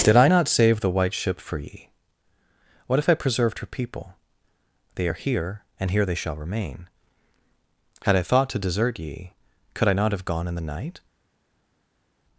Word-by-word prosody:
Did 110 +2 +7
I 130 +4 +9
not 175 -2 +5
save 115 -3 +5
the 95 -3 0
white 95 +1 +1
ship 95 -4 -2
for - - -6
ye? 70 - -14 1.0
What 130 +3 +2
if 160 - -9
I 170 - +8
preserved 120 -6 0
her - - -8
people. 95 -7 -8 0.8
They 90 -2 -1
are 80 - -1
here, 105 -3 -3 0.2
and 95 -1 -1
here 105 +1 +3
they 90 -2 -2
shall 80 -3 -4
remain. 90 +2 -6 1.2
Had 100 - +4
I 95 - +4
thought 130 +8 +2
to - - -2
desert 100 +5 -1
ye, 80 +3 -10 0.4
could 110 - +1
I 95 - +4
not 105 +2 +1
have 95 -2 -5
gone 85 +1 -3
in 85 - -4
the 85 - -5
night? 80 - -8
100 Hz, 180 wpm, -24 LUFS, 90-120 Hz, 1.2 s, I